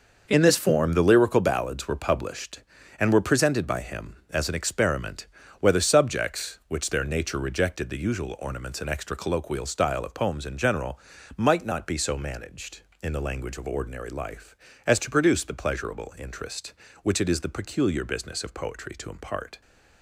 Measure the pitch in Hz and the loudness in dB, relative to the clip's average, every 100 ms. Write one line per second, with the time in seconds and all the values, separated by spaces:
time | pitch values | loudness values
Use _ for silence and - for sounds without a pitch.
0 | _ _ _ 151 165 156 - 76 82 87 | _ _ _ 6 8 6 2 4 4 6
1 | 87 117 117 120 82 64 60 69 - 73 | 8 8 8 4 4 0 -2 -6 -6 -4
2 | - 71 - - - - _ - - - | 0 0 -2 -10 -14 -16 _ -20 -20 -2
3 | 107 110 95 139 151 127 78 62 58 55 | 4 4 4 2 4 2 -2 -6 -6 -12
4 | 52 - _ 78 78 85 - - 104 69 | -12 -18 _ -2 -2 -4 -4 0 2 2
5 | 55 - - - - - 104 87 - 147 | -4 -12 -18 -20 -20 2 4 4 6 6
6 | 139 62 58 - - - _ 80 - 73 | 6 -2 -4 -6 -10 -14 _ -6 -2 -2
7 | 69 80 - 71 67 65 90 - 65 67 | 0 -2 -2 -4 -4 0 -2 -2 -8 -4
8 | 92 110 65 - 69 64 64 - 73 71 | -2 -2 -6 -6 -8 -8 -8 -8 -4 -6
9 | - - - 85 - 69 65 - 73 64 | -6 -6 -2 -2 -2 -6 -4 0 0 0
10 | 55 - 110 76 67 69 127 92 64 - | -6 -2 -2 -2 -8 0 0 0 -4 -8
11 | - - - - 123 170 113 82 - 80 | -16 -20 -16 0 2 2 0 -4 -4 -4
12 | - 71 71 60 55 50 - - _ _ | -2 -2 -4 -8 -12 -14 -16 -16 _ _
13 | 82 73 71 65 62 67 64 65 60 62 | -4 -2 -2 -4 -6 -8 -6 -4 -4 -8
14 | 58 67 55 53 - _ - - - - | -8 -8 -8 -10 -20 _ -20 -6 2 2
15 | - 147 165 120 - - - 67 53 50 | 2 4 4 2 -2 -4 -4 -4 -6 -8
16 | - - 67 - - - - _ - - | -12 -12 -12 -10 -10 -10 -12 _ -20 -2
17 | 104 98 92 80 76 - 98 - 123 73 | 0 2 2 2 0 -6 -6 2 2 2
18 | 62 62 - - - - - - - - | -2 -6 -6 -8 -8 -8 -8 -8 -14 -12
19 | - - - - - - _ _ _ _ | -12 -12 -8 -8 -8 -16 _ _ _ _